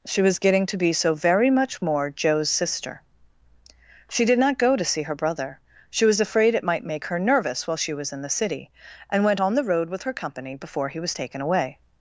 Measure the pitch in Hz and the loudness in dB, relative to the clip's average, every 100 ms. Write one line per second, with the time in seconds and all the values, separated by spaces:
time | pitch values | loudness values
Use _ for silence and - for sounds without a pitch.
0 | - - 190 185 196 190 190 190 175 160 | -4 2 2 4 2 2 0 0 0 2
1 | 165 156 175 185 262 262 262 - 170 147 | 0 2 2 4 4 2 0 -2 -2 -2
2 | 143 143 160 156 151 - 170 - - - | -4 -2 0 2 0 -2 -2 -4 -8 -14
3 | _ _ _ _ _ - - _ _ - | _ _ _ _ _ -20 -20 _ _ -20
4 | _ - 226 247 269 269 247 269 175 160 | _ 0 4 4 2 2 2 2 0 -2
5 | 147 143 156 165 135 135 _ - _ - | -4 -2 -2 -2 -8 -12 _ -20 _ 2
6 | 220 208 208 220 220 226 180 170 - 151 | 4 4 2 4 4 2 -2 -4 -4 -8
7 | - 175 202 277 160 127 - 160 - 147 | -4 -2 2 2 2 -6 -4 -4 -4 -4
8 | 143 139 139 - 214 143 - _ - - | -6 -8 -6 -4 -2 -4 -10 _ -20 -20
9 | - 202 208 196 190 247 240 170 165 185 | -2 2 2 4 2 2 2 0 0 -4
10 | - - 151 131 131 139 165 151 139 160 | -6 -6 -8 -8 -12 -12 -8 -4 -4 -4
11 | 170 - 127 135 143 180 131 - _ _ | -6 -6 -8 -4 0 0 0 -8 _ _